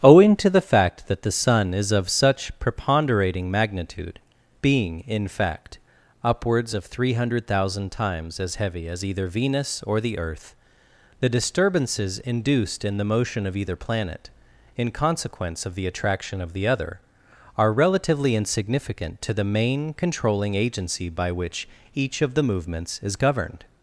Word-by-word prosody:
Owing 185 +10 +12
to 200 - +4
the 190 0 +6
fact 95 - +3
that - - -2
the - - -1
sun 105 -7 +3
is 100 +1 0
of 100 -3 +2
such 135 +6 +3
preponderating 100 -11 +1
magnitude 100 -5 -3 0.4
(being, 110 - +2
in 105 -2 -2
fact, 80 - -4 0.4
upwards 120 0 +1
of 100 -5 -4
three 125 0 -1
hundred 120 0 -1
thousand 95 -1 -1
times 85 -6 -4
as 95 -1 -4
heavy 90 -6 -5
as 90 +3 -7
either 95 -1 -3
Venus 135 +8 -1
or 105 +2 0
the 110 -2 -3
earth), 80 -2 -8 0.6
the 125 - +2
disturbances 125 - +1
induced 120 -3 -1
in 100 -1 -2
the 100 - -1
motion 110 0 0
of 95 +1 -5
either 95 -3 -3
planet, 110 -4 -5 0.5
in 120 -1 -2
consequence 150 - -2
of 95 - -8
the 95 -2 -4
attraction 95 0 -3
of 85 -2 -8
the 95 +2 -3
other, 130 0 -1 0.6
are 110 0 +4
relatively 150 - +3
insignificant 110 +6 -3
to - - -3
the 105 - -1
main 125 +9 0
controlling 105 - -1
agency 100 -5 -2
by 90 +1 -3
which 90 -1 -5 0.3
each 135 -1 -2
of 145 -5 +1
the 155 - +4
movements 85 - -3
is 100 0 -3
governed. 135 -1 0
105 Hz, 155 wpm, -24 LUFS, 95-130 Hz, 0.6 s, Owing